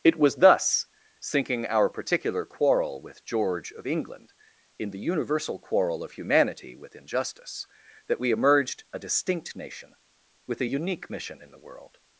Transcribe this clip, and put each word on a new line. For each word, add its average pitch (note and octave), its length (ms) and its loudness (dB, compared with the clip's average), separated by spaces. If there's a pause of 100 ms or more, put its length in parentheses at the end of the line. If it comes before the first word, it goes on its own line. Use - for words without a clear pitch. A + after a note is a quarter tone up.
It E3 140 6
was D3 200 4
thus, - 500 6 (320)
sinking B2+ 460 -4
our G#2+ 240 4
particular F#2+ 560 -2
quarrel E2+ 560 0
with D2+ 240 -18
George F#2+ 480 -2
of F#2 120 -12
England - 460 -6 (460)
in G#2 140 -4
the G2 80 -8
universal C#3 600 -2
quarrel F2 420 0
of D#2+ 100 -8
humanity G#2+ 600 0
with C#2+ 220 -18
injustice, - 720 -8 (380)
that A#2 160 -2
we B2 100 0
emerged C3 540 2 (100)
a - 60 -6
distinct - 560 -4
nation, - 400 -14 (500)
with B2 160 -4
a B2+ 40 0
unique D3+ 460 -4
mission E2 320 -10
in C#2+ 100 -20
the C#2+ 80 -20
world. C2+ 380 -18 (220)